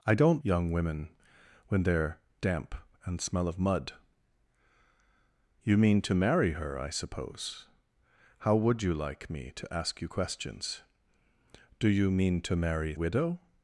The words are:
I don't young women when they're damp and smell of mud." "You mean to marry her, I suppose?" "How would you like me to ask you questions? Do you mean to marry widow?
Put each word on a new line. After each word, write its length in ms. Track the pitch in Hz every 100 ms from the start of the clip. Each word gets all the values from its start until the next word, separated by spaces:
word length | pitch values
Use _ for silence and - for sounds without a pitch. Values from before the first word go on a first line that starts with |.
I 100 | -
don't 280 | 110 156 165
young 300 | 101 87 85
women 380 | 85 82 78 76 _ _ - - - _
when 160 | 98
they're 360 | 90 82 76 - _ _
damp 340 | 95 85 - - - _
and 180 | - 87
smell 260 | - 92 87
of 100 | 90
mud." 340 | 95 90 - - _ _ _ _ _ _ _ _ _ _ _ _ _ _ _ _
"You 160 | 110 104
mean 240 | 110 104
to 120 | -
marry 380 | 92 98 170 101
her, 260 | 80 76 67
I 120 | 71
suppose?" 760 | - - - - - - - - _ _ _ _ _ _ _
"How 160 | 110 110
would 260 | 113 117
you 120 | 95
like 360 | 78 71 71 -
me 220 | 76 64 -
to 160 | -
ask 300 | 85 - -
you 60 | 87
questions? 760 | - 90 - - 52 - - _ _ _ _ _ _ _ - _ _
Do 100 | 110
you 220 | 98 98
mean 300 | 95 95 87
to 140 | - 85
marry 380 | 85 80 78
widow? 460 | 78 82 113 170 175 _ _